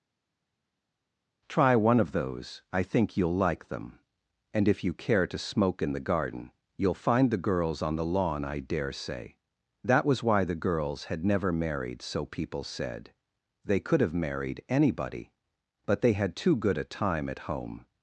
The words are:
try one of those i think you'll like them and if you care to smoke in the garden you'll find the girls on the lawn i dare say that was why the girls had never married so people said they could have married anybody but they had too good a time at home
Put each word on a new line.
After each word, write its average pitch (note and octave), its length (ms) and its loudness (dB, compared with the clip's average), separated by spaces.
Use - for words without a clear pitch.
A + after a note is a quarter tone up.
try C3 280 6
one A2+ 240 6
of E2+ 120 2
those C2 500 -4
i F#2 100 0
think G#2+ 360 0
you'll F2 180 2
like F2+ 320 0
them A#1+ 320 -10
and G#2 140 4
if - 160 2
you F2 100 -2
care F#2+ 320 0
to - 120 -8
smoke F#2+ 440 0
in D2 100 -2
the C#2 80 -4
garden C2 520 -4
you'll F#2 160 2
find B2+ 360 2
the G#2+ 80 0
girls E2+ 440 0
on D#2+ 140 -2
the E2 100 -2
lawn E2+ 380 0
i C#2+ 160 -6
dare C#2 320 -4
say A#1+ 440 -10
that B2+ 220 2
was C#3 180 0
why G2+ 220 4
the E2+ 100 -2
girls D#2 500 -2
had E2 200 -4
never G2 260 2
married D2 500 -4
so - 220 -6
people C#2+ 400 -6
said A1+ 480 -8
they G2 140 2
could D#3+ 200 0
have F2 140 2
married C#2 560 -4
anybody E2+ 600 0
but G2+ 160 0
they A#2+ 120 4
had G2 220 -2
too E3+ 200 2
good G2+ 220 0
a C#2+ 60 -4
time D#2+ 440 -2
at C2+ 120 -8
home B1 440 -8